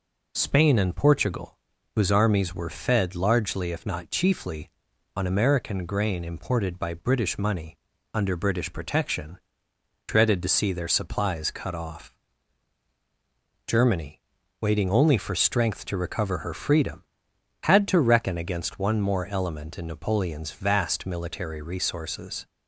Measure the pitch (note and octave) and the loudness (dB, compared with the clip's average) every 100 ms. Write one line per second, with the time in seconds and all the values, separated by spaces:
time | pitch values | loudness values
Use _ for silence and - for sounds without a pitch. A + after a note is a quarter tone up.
0 | _ _ _ - - C#3 D#3 A2+ F#2 - | _ _ _ -6 2 4 6 4 2 4
1 | D3 C#3+ G2+ - - _ _ _ _ - | 4 4 2 -4 -10 _ _ _ _ 0
2 | F#2+ G2+ A2+ G2+ F2+ F#2 E2 - - A#2+ | 4 4 4 4 0 -4 -8 -6 0 2
3 | F#2 F2+ F#2+ A#2 A2 G2+ F2+ E2 - F2 | 2 0 2 2 0 -4 -4 -4 -4 -6
4 | D#2 - F#3+ F#3 - D#2+ D#2 _ _ _ | -6 0 0 0 -4 -8 -10 _ _ _
5 | _ - F#2 G2 B2 C#3 - G2 F2 G2+ | _ -4 0 2 4 2 0 -6 -2 -2
6 | G#2+ F2+ E2+ E2+ - B2 F#2+ F2 E2+ G#2+ | 0 -2 -4 -8 -2 0 0 -2 -6 -4
7 | - B2+ F#2+ - G2+ F#2 D#2+ _ _ _ | 0 0 0 -2 -2 -2 -6 _ _ _
8 | _ A2 G2 F2 G2+ F2+ - - - D3+ | _ -2 0 0 0 0 -4 -8 -2 -2
9 | D#3 - D#2 F2 _ _ _ _ _ _ | -2 -6 -8 -14 _ _ _ _ _ _
10 | - A2 A2 F#2+ F2+ - G2+ F2+ E2+ - | 0 4 4 4 0 0 0 -2 -2 -2
11 | F#2 - G2+ D#2+ D#2+ - F#2+ E2+ E2+ D#2+ | -2 -2 0 -2 -6 -6 -6 -4 -6 -8
12 | - _ _ _ _ _ _ _ _ _ | -16 _ _ _ _ _ _ _ _ _
13 | _ _ _ _ _ _ - A2+ B2 F2+ | _ _ _ _ _ _ 0 4 4 2
14 | D2 - _ _ _ _ G#2+ G#2 F#2+ G2+ | -4 -14 _ _ _ _ 0 2 4 4
15 | D#3 A2+ - F2+ - B2 A#2 - - F#2+ | 4 4 0 -2 0 2 0 -2 -6 -4
16 | F2+ - G2+ F2+ E2+ - - D#3 A#2+ - | -2 -2 -2 -2 -4 -8 2 2 2 -4
17 | _ _ _ _ _ _ - G3 G3+ F3 | _ _ _ _ _ _ 2 4 4 2
18 | A#2+ A#2 - F2 E2+ F2 - - G2 A2 | 6 4 2 -4 -4 -4 -6 -4 0 0
19 | G2+ F#2+ F2+ G2 F#2 D#2 D#2 - E2+ D#2 | 0 0 -2 -2 -2 -4 -8 -8 -8 -6
20 | - G#2+ F2+ D#2 D#2+ - G2 G2+ E2+ - | -2 0 0 -4 -8 -4 0 0 0 -4
21 | G2 F2 E2+ - E2+ D#2 D2+ F#2 - E2+ | -4 -4 -6 -6 -6 -6 -6 -4 -4 -6
22 | D#2+ - F#2+ - - _ | -8 -10 -10 -12 -14 _